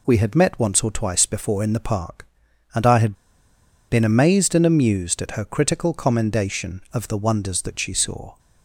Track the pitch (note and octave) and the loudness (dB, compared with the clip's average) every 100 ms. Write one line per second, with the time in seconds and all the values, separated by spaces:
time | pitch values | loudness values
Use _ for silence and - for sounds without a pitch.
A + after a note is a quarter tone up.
0 | - A#2 G#2+ D3 F#3 - A2 F#2+ A2+ - | 4 2 4 2 2 0 -2 0 -2 -4
1 | G2+ F2+ - G#2 - G2+ G#2+ A2+ - G#2 | -4 -2 -2 -2 -4 -2 -2 -2 -2 -4
2 | E2+ - - _ _ _ _ A#2 A#2+ A#2+ | -4 -16 -20 _ _ _ _ 2 4 4
3 | A2+ G2 _ _ _ _ _ _ _ A#2+ | 2 -2 _ _ _ _ _ _ _ 2
4 | A2 A2+ D3+ G3 F3+ E3+ E3+ D#3+ A#2 G2 | 4 4 4 4 2 2 4 4 2 0
5 | F2 - - - G2+ - D3 E3+ E3+ D#3 | -2 -6 -6 -8 -6 -2 -2 0 -4 -2
6 | C3+ A#2 A2 A2 F#2+ - F#2 F2+ - A#2+ | 0 0 0 -2 -2 -6 -10 -12 -8 -8
7 | - G#2+ A2 G#2+ G2 F2 - F2+ - F2+ | -6 -4 -2 -2 -4 -6 -6 -8 -6 -4
8 | - - - - _ _ | -4 -6 -14 -20 _ _